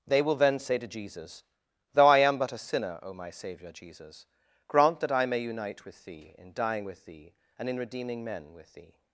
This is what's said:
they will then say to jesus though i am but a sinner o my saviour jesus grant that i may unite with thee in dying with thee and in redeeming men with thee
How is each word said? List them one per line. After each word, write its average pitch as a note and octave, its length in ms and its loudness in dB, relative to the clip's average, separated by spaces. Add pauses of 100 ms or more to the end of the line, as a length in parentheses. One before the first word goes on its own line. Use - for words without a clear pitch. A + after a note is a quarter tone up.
they C#3 140 4
will D3+ 140 0
then C#3 240 2
say C3 200 -2
to A#2+ 80 -8
jesus F#2+ 560 -12 (500)
though C#3+ 140 8
i C#3+ 100 10
am C#3 220 4
but B2+ 120 -2
a A#2+ 60 -10
sinner G#2 460 -4
o F#2+ 100 -12
my F2+ 160 -10
saviour F2 420 -12
jesus D#2+ 540 -20 (420)
grant D3+ 340 4
that C#3+ 100 -2
i B2+ 160 0
may B2 100 -2
unite A2+ 480 -8
with - 200 -20
thee D#2 340 -16
in F2+ 140 -20
dying A2 320 -4
with F#2+ 200 -14
thee D#2+ 300 -20 (240)
and B2 100 -6
in B2+ 80 -4
redeeming B2 460 -8
men F2+ 280 -10
with E2 220 -20
thee E2 260 -20 (160)